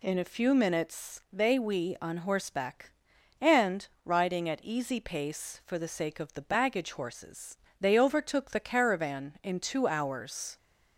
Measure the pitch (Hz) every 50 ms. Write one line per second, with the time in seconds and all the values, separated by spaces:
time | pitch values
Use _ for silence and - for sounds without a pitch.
0 | - 196 185 180 175 - - - 233 254 277 262 226 185 175 165 165 - - -
1 | - - - - _ _ - 190 214 226 262 262 226 214 202 180 170 185 - -
2 | - 165 165 175 170 196 196 190 - - _ 143 131 127 - _ - - _ _
3 | _ _ _ _ _ _ _ _ 254 320 320 262 208 185 185 196 - - _ _
4 | _ - 170 175 175 180 180 175 170 165 156 - - - 226 247 240 - 262 226
5 | - - 180 147 143 147 156 - - - - - _ - 185 165 165 165 - -
6 | 165 151 151 - 156 - _ - 139 _ 196 226 262 269 - 196 156 - - -
7 | 135 120 - - - - - - - - - _ _ _ _ _ 190 196 208 233
8 | 254 277 302 302 294 - - 277 269 - - 208 - - - 247 247 233 202 165
9 | 165 143 143 135 139 143 147 - - 196 185 180 - - - 269 254 175 156 151
10 | 147 139 135 123 110 131 - - - - - _ _ _ _ _ _ _ _